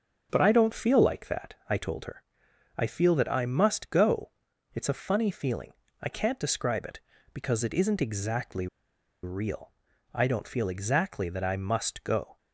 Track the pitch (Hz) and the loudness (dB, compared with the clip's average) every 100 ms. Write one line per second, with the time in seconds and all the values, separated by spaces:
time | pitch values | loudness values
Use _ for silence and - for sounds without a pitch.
0 | _ _ _ - 170 226 226 - 226 269 | _ _ _ 2 6 6 4 2 4 6
1 | 78 - - - - - - 104 - - | 6 2 -6 -8 -8 -20 -4 -2 -2 -6
2 | - - _ _ _ _ _ - 120 - | -8 -14 _ _ _ _ _ -4 -4 2
3 | 175 160 120 127 123 131 208 - - 160 | 4 4 2 0 0 2 2 0 -2 2
4 | 214 - - _ _ _ _ - - - | 4 2 -4 _ _ _ _ -6 -4 -4
5 | - 208 220 - 135 92 - _ _ _ | -2 0 0 -2 -4 -4 -6 _ _ _
6 | - - 220 262 - - 123 110 - - | -10 -2 -2 -2 -4 -2 -2 -2 -6 -14
7 | _ _ _ 139 - 113 113 151 190 208 | _ _ _ -10 -2 0 0 0 0 0
8 | 120 104 101 117 - 95 92 _ _ _ | -2 -2 -2 -4 -4 -4 -4 _ _ _
9 | _ _ 90 92 107 80 78 _ _ _ | _ _ -8 -4 -4 -6 -10 _ _ _
10 | _ 120 127 113 - 123 101 92 104 143 | _ -2 0 0 -2 -2 -2 -2 0 0
11 | 190 - 87 92 92 95 98 110 - - | 0 -4 -4 -2 -2 -2 -2 -2 -2 -8
12 | - 107 - - _ | -2 -2 -2 -18 _